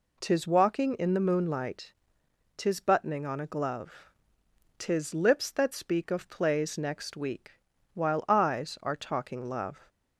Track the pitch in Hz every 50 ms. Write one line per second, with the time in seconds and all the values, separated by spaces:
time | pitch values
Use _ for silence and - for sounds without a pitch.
0 | _ _ _ _ - - 180 165 - 165 170 180 185 214 - - 269 269 254 -
1 | 175 180 185 190 190 185 180 180 180 170 147 131 127 120 - - - - _ _
2 | _ _ _ _ _ _ _ _ _ _ _ - - 202 196 - _ - 190 -
3 | - 156 151 143 147 143 135 143 151 147 - 151 143 135 123 117 80 80 - -
4 | - - _ _ _ _ _ _ _ _ _ _ _ _ _ _ - - 175 160
5 | 151 - - 156 175 220 285 285 - - - - 277 269 - - - - 170 170
6 | 165 - 185 180 - _ - - 185 156 147 151 156 151 - 160 151 143 147 -
7 | - - - 156 143 139 120 - _ - _ _ _ _ _ _ _ _ _ 180
8 | 165 156 156 156 - - 214 214 185 151 131 117 147 - - - - 135 147 -
9 | - - 156 127 123 - - 123 127 123 127 120 101 95 139 - - _ _ _
10 | _ _ _